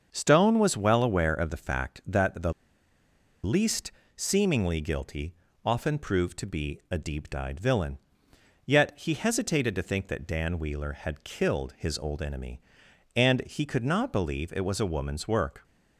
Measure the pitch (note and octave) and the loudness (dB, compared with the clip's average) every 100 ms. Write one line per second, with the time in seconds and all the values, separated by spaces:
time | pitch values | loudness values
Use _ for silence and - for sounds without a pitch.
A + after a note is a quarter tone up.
0 | _ - - D3+ G#3 A3+ G3+ G#2+ G#2 A#2 | _ -2 6 8 8 4 2 4 4 6
1 | B2 F#2 D#2+ D#2 D#2+ D#2+ - C2 C2 - | 4 4 2 2 -2 -4 -4 -4 -4 -10
2 | - G2 F#2+ - E2+ - _ _ _ _ | 0 2 2 0 -4 -4 _ _ _ _
3 | _ _ _ _ F#2 E3+ G#3+ - - _ | _ _ _ _ 0 2 2 -2 -8 _
4 | _ - - G3 G3+ C3+ F2 D#2+ D2+ C#2+ | _ -8 0 2 4 2 2 0 0 -4
5 | C2+ D2 D2+ _ _ _ G#2+ A#2+ D3+ D3 | -4 -8 -8 _ _ _ -2 0 0 -4
6 | - F#2+ F2 - G2+ D#2+ D2 - _ F2 | 0 2 2 -4 -8 -4 -4 -6 _ -6
7 | D#2 D2+ - C#2+ C2+ D2 A#2 A#2+ D2+ C2+ | -4 -6 -6 -8 -6 -2 0 0 0 -6
8 | _ _ _ - _ _ - D3 C#3 - | _ _ _ -20 _ _ 2 4 4 -2
9 | - D3+ A3+ A#3 - D3+ A#2+ F#2+ - G2 | -4 -2 0 -2 0 0 0 -2 -2 -4
10 | - - D#2 D#2+ E2 F2 D#2 D2 D2 D2 | -2 -8 -4 -2 -2 -2 -4 -4 -6 -6
11 | D#2+ D2 - - F#3+ E2+ C2 - E2 C#2+ | -8 -8 -12 -2 0 0 -4 -6 -6 -4
12 | D2 D2 D2 C2+ B1+ - _ _ - _ | -6 -6 -6 -6 -8 -12 _ _ -20 _
13 | _ - B2+ B2+ - - D3 C3 A#2+ F#3 | _ 2 4 2 -2 -6 -4 -2 0 -2
14 | B3+ G#2 D#2+ C#2 D#2+ - F#2+ G2 G2+ D#2 | 0 -2 -2 -2 -4 -4 -2 -2 0 -2
15 | C#2+ C#2+ - A2 C#2 - _ _ _ | -4 -6 -2 -2 -2 -6 _ _ _